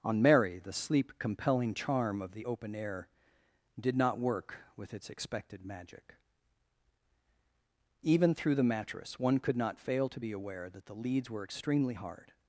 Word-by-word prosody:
On 110 -1 +1
Mary 115 -11 +7
the 95 +1 -12
sleep 140 +8 +1
compelling 120 +1 0
charm 115 -4 -1
of 95 -1 -9
the 110 +1 -11
open 115 -3 -6
air 105 -4 -7 0.7
did 130 +2 0
not 125 -2 +3
work 120 0 -2 0.2
with - - -13
its - - -10
expected 95 -2 -8
magic. 90 -3 -14 1.9
Even 170 +2 +6
through 150 -2 +1
the 135 - +3
mattress 110 -2 -2
one 130 +1 +4
could 135 -1 -1
not 115 -2 -1
fail 130 +1 0
to - - -12
be 115 -2 -6
aware 95 -3 -8
that 95 +1 -19
the 105 - -15
leads 125 +2 -2
were 105 -2 -6
extremely 135 +4 0
hard. - - -12
115 Hz, 165 wpm, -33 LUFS, 100-130 Hz, 1.9 s, Mary